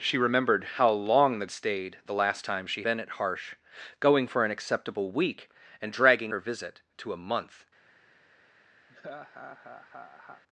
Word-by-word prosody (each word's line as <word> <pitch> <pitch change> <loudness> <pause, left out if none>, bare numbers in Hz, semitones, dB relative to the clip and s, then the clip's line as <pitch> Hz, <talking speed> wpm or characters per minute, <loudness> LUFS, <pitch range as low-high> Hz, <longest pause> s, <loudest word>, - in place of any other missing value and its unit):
She 140 - +1
remembered 125 +1 +3
how 125 -3 +6
long 115 +5 +4
the 100 - -5
stayed 95 -1 -5
the - - -8
last 100 0 0
time 95 -2 -4
she - - -4
been 115 0 0
at 110 - -10
Harsh - - -5 0.4
going 140 -3 +5
for 120 0 +1
an 105 - +1
acceptable 100 -1 -4
week - - -2 0.3
and 110 - -7
dragging 120 -2 +5
her 110 - -4
visit 120 -2 -9 0.2
to - - -9
a - - -7
month. 85 - -6
110 Hz, 140 wpm, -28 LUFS, 100-125 Hz, 0.4 s, how